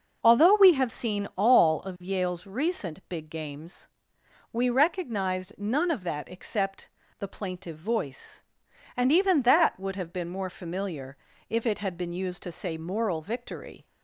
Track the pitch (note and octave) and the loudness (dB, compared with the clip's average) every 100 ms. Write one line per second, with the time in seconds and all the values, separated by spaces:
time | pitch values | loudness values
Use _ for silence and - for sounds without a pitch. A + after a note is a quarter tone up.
0 | _ _ A3+ A#3 E4+ G#4 G4 C#4 B3 - | _ _ 4 6 6 8 8 6 0 -2
1 | A3 G#3 G3+ - G#3+ B3 E3 D#3 F#3+ F3+ | -2 -2 -4 0 6 6 6 2 -4 -8
2 | F3+ F#3 F3+ F3 G3 G3+ D#4+ F4 F3 D#3 | -4 0 0 -2 -6 -2 -2 -2 -6 -8
3 | _ E3+ D#3 D#3+ D3+ C#3+ E3 - - _ | _ -8 -6 -8 -6 -8 -10 -14 -20 _
4 | _ _ _ _ _ A3+ B3 A#3+ D4 - | _ _ _ _ _ -2 0 4 2 0
5 | C#4 G#3+ F#3+ F#3 F#3 - G3+ C4 F4 A#3+ | -4 -2 -2 -2 -6 -8 -2 0 0 0
6 | F3+ D3+ - F#3 - A3 G3 - - _ | -2 -4 -6 -12 -6 -2 -2 -4 -20 _
7 | _ _ G3 - F#3+ F3+ F3+ D#3 F3 A#3 | _ _ -8 -6 -6 -6 -8 -8 -2 0
8 | D3 - - - _ _ _ _ - - | -2 -8 -16 -18 _ _ _ _ -10 0
9 | B3+ E4 F#4+ E4 A#3+ D#4+ - - F#3+ F#3+ | 4 4 4 2 4 4 2 0 -6 -4
10 | E3+ F#3 E3+ F#3 F#3 - E3+ F3+ G3 D3+ | -4 -4 -4 -4 -6 -6 -6 -4 -4 -4
11 | C3 - _ _ _ A3+ A3+ G#3 G3+ F3 | -8 -12 _ _ _ -2 0 -2 -4 -4
12 | F3 F3 F#3 F3 F3+ - F3 D#3+ E3 G#3 | -4 -2 -4 -4 -8 -6 -6 -4 -4 -2
13 | A3+ D#3+ D#3 A#3+ - D#3+ - - _ _ | 0 -2 -4 -8 -6 -10 -10 -14 _ _